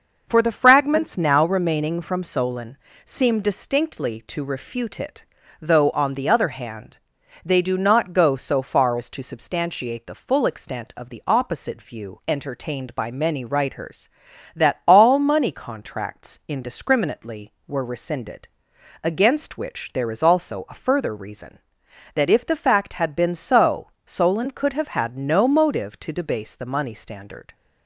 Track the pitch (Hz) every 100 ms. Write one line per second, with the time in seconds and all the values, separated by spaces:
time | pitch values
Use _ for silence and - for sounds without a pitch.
0 | _ _ _ 233 226 220 254 269 277 311
1 | 320 - 156 143 165 190 170 156 151 170
2 | 165 185 180 139 127 123 117 131 _ -
3 | - - 247 220 202 196 - 277 311 -
4 | 135 110 - - 139 135 - 240 233 -
5 | 104 - _ _ _ _ 156 160 147 -
6 | 139 139 135 226 175 127 117 110 123 -
7 | _ _ _ - 170 185 180 185 196 226
8 | 185 175 160 135 - 139 131 143 123 120
9 | - - - 120 - 170 170 - 120 117
10 | - 92 - 277 220 - - 127 110 -
11 | 123 117 - 226 247 147 - - - 113
12 | 98 98 - 143 143 123 - 139 127 -
13 | 117 131 160 147 117 143 139 - - -
14 | - _ - - - 160 156 - - 190
15 | 233 277 285 302 240 - - 110 - 110
16 | 104 _ - - - 139 123 - - 254
17 | 165 - 117 110 104 _ - 143 123 123
18 | - 143 101 - - _ _ _ - -
19 | 170 156 208 294 - - 98 - - 131
20 | 117 113 165 180 - 101 - - - 277
21 | 151 107 101 104 - - _ _ _ -
22 | - - 143 226 - 320 247 208 - -
23 | 165 143 175 175 - 254 151 92 - _
24 | - - 175 208 262 - 285 269 302 147
25 | 117 127 139 165 247 294 311 160 101 -
26 | - 160 160 117 107 - 123 139 139 104
27 | - 104 101 - - _ _ _